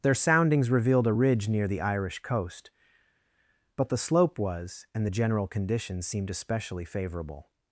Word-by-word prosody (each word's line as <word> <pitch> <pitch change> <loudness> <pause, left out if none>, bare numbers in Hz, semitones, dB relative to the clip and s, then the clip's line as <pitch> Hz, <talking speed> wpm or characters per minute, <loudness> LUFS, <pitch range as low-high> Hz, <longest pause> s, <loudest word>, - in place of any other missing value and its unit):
Their 135 -1 +4
soundings 155 -4 +4
revealed 125 0 +4
a 115 - +3
ridge 115 -2 +3
near 105 -2 +1
the 100 -1 -3
Irish 100 -2 -2
coast, - - -5 1.0
but 135 - -1
the 125 - 0
slope 165 +2 +3
was 90 -2 -6
and 110 -1 -2
the 105 - 0
general 110 -1 0
conditions 100 -3 -4
seemed 100 -1 -4
especially 95 -2 -5
favorable. 85 -6 -8
105 Hz, 155 wpm, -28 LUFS, 95-125 Hz, 1.0 s, Their